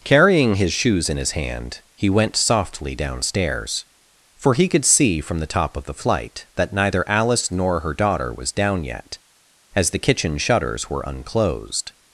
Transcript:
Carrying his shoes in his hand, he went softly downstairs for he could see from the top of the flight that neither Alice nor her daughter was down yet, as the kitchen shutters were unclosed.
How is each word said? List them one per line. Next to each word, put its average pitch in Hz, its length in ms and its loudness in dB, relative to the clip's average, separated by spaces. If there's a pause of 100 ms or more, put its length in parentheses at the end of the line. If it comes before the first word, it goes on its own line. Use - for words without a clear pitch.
Carrying 147 520 6
his 92 180 2
shoes 95 360 2
in 76 80 -2
his 67 140 -4
hand, 60 500 -6 (140)
he 101 140 0
went 107 280 2
softly 87 580 -2
downstairs 67 880 -4 (540)
for 131 160 4
he 180 140 4
could 151 160 2
see 98 340 4
from 80 220 -4
the 76 60 -4
top 82 280 -2
of 71 120 -8
the 71 100 -8
flight 71 600 -4
that 90 180 -2
neither 98 360 0
Alice 113 420 0
nor 92 300 0
her 76 140 -4
daughter 76 380 -2
was 60 200 -8
down 98 320 -2
yet, - 320 -10 (580)
as 95 160 2
the 95 80 -4
kitchen 90 380 0
shutters 71 540 -2
were 69 140 -4
unclosed. 65 880 -4 (200)